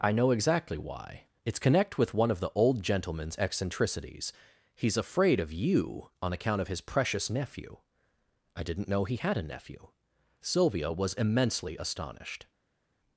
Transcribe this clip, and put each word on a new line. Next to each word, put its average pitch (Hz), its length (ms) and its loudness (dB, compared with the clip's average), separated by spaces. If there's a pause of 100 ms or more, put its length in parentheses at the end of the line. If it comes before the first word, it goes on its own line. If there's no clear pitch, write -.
"I 104 80 4
know 120 200 4
exactly 123 480 0
why. 71 460 -12 (200)
It's - 140 -2
connect 175 400 4
with 120 160 2
one 113 160 4
of 92 80 0
the 85 160 -2
old 120 260 4
gentleman's 85 560 -2
eccentricities. - 960 -2 (400)
He's 113 240 0
afraid 156 420 2
of 76 140 -4
you 95 560 0 (140)
on 90 100 0
account 104 260 0
of 92 80 -2
his 95 140 -6
precious - 480 -2
nephew." - 480 -6 (800)
"I - 80 -6
didn't 87 240 -4
know 98 180 0
he 117 120 -4
had 190 200 -2
a 101 60 -2
nephew." - 480 -12 (500)
Sylvia 98 520 2
was 92 240 0
immensely 110 640 0
astonished. - 680 -8 (720)